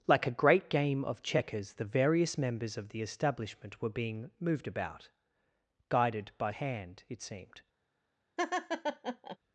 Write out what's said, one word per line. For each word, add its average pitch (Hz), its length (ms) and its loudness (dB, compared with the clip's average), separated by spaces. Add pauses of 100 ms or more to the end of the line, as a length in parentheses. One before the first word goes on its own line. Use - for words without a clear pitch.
Like 143 180 6
a 135 60 2
great 147 380 8
game 143 360 0
of - 160 -4
checkers, 110 520 -2
the 113 120 -6
various 151 500 2
members 120 400 -2
of 104 140 -8
the 110 140 -6
establishment 110 800 -4
were 117 80 -2
being 113 500 -6
moved 165 280 -2
about, 92 440 -8 (760)
guided 117 500 2
by 107 140 -2
hand, 107 580 -8
it 117 140 -10
seemed. - 400 -14 (1900)